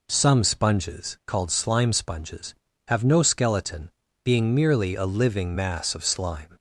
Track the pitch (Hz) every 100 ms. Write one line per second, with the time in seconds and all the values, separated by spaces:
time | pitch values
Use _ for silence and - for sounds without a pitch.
0 | - - 147 131 104 - 107 101 - -
1 | - - - 101 87 - - 113 120 110
2 | - 87 80 87 - - _ _ - 117
3 | 123 165 151 - 120 101 - 82 78 _
4 | _ _ - 120 110 127 156 135 95 95
5 | 95 101 123 101 87 90 95 82 - 90
6 | - - 90 80 76 -